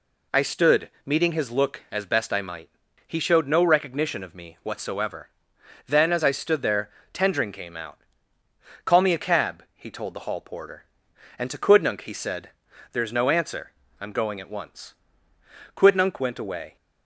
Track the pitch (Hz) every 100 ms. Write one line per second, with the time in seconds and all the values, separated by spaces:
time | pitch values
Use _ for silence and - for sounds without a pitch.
0 | _ _ _ - 143 - 165 123 - _
1 | - 151 170 160 120 123 135 - - 107
2 | 98 110 - 101 95 85 80 _ _ _
3 | _ 165 - 165 139 160 175 151 135 131
4 | 151 107 92 90 85 - 107 104 - 98
5 | 104 82 - _ _ _ - - - 147
6 | 165 170 151 135 - 156 123 104 104 _
7 | _ - 190 147 110 98 87 85 78 73
8 | _ _ _ _ _ _ - - - 175
9 | 190 170 - 165 117 - _ _ 113 -
10 | 104 87 - 90 - 87 80 80 _ _
11 | _ _ - - 123 135 - 202 156 101
12 | - 101 107 90 - _ _ - - 123
13 | 113 120 127 170 160 78 - _ _ _
14 | 104 104 110 101 85 101 78 - - _
15 | _ _ _ _ _ - - - 196 190
16 | 190 - 127 117 104 87 80 _ _ _